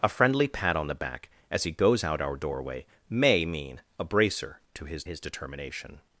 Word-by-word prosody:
A 110 - +6
friendly 135 +5 +5
pat 90 -10 0
on 75 -2 -1
the 75 - -4
back - - -8 0.2
as - - +1
he 85 - -2
goes 115 +8 +4
out 75 0 -1
our 70 0 -2
doorway 65 -1 -6 0.2
may 115 -8 +5
mean 70 -6 -7 0.2
a - - -2
bracer 105 +3 +1
to - - -12
his 80 -3 -8
his 85 -2 -10
determination. 70 0 -10
80 Hz, 195 wpm, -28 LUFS, 70-105 Hz, 0.2 s, A